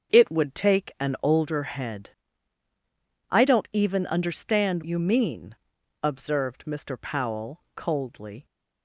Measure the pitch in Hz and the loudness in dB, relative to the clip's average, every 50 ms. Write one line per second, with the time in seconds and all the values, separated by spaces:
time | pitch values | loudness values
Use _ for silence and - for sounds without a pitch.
0 | _ _ - 233 233 - 165 160 151 139 _ - - 202 196 196 _ - - _ | _ _ 6 6 6 6 2 0 0 0 _ 0 2 4 2 2 _ -6 -8 _
1 | 139 135 131 - - 147 156 160 156 147 160 147 143 - - 139 131 117 110 101 | -2 -2 -2 0 2 2 4 2 2 0 -4 -4 -4 -6 -6 -6 -6 -6 -6 -10
2 | 98 - _ _ _ _ _ _ _ _ _ _ _ _ _ _ _ _ _ _ | -12 -16 _ _ _ _ _ _ _ _ _ _ _ _ _ _ _ _ _ _
3 | _ _ _ _ _ _ - 196 254 - 254 214 - - - 208 202 190 190 190 | _ _ _ _ _ _ 2 4 6 6 4 2 2 0 0 0 0 2 2 -2
4 | 185 - - 175 170 175 170 - - - 220 208 208 196 180 170 156 165 170 170 | -2 0 0 0 0 -2 -4 -6 -2 0 0 2 2 0 -2 -2 -4 -4 -2 -2
5 | 170 180 220 262 240 160 110 85 76 101 113 _ _ _ _ _ _ _ _ _ | 0 2 2 2 2 0 -4 -8 -12 -16 -18 _ _ _ _ _ _ _ _ _
6 | - 151 135 - - - 151 143 135 127 127 _ - 156 147 139 - - 135 - | -4 -4 -4 -4 -4 -2 0 0 0 -2 -6 _ -8 -8 -8 -8 -6 -8 -10 -8
7 | - - - 143 131 117 110 107 110 120 147 _ _ _ _ - - 180 160 143 | -8 -6 -4 -2 -2 -2 -2 -4 -6 -8 -10 _ _ _ _ -8 -4 -2 -2 -2
8 | 135 120 - - 104 107 101 123 - _ _ _ _ _ _ _ | -2 -6 -10 -12 -12 -12 -12 -14 -16 _ _ _ _ _ _ _